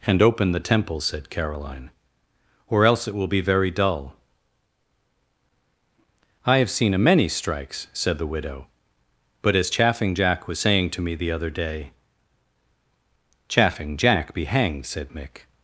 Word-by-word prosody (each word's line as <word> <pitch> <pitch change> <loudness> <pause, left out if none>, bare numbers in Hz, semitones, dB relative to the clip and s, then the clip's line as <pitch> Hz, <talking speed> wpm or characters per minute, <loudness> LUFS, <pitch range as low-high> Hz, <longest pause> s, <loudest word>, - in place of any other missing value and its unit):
"And 95 -3 +2
open 110 -3 +4
the 90 - -1
Temple," 105 -8 0
said 75 -1 -4
Caroline, 75 -5 -8 0.8
"or 105 0 +4
else 120 +1 +4
it 105 - -5
will 100 -2 -3
be 100 0 0
very 95 0 +2
dull." 90 -7 -2 2.3
"I 130 +1 +5
have 125 -7 +2
seen 105 -5 +1
a - - 0
many - - +5
strikes," 70 -1 -5
said - - -1
the 80 - -5
widow, 75 -4 -8 0.8
"but 105 -2 +3
as 90 -1 +2
Chaffing 115 -4 +1
Jack 90 -2 0
was 85 -2 -6
saying 95 -2 +2
to - - -6
me 85 -1 -4
the 85 0 -4
other 80 0 -4
day," 80 -3 -7 1.6
"Chaffing 75 -2 +2
Jack - - +2
be - - -5
hanged," 70 -4 -1
said - - -8
Mick. - - -15
90 Hz, 150 wpm, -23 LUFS, 75-100 Hz, 2.3 s, I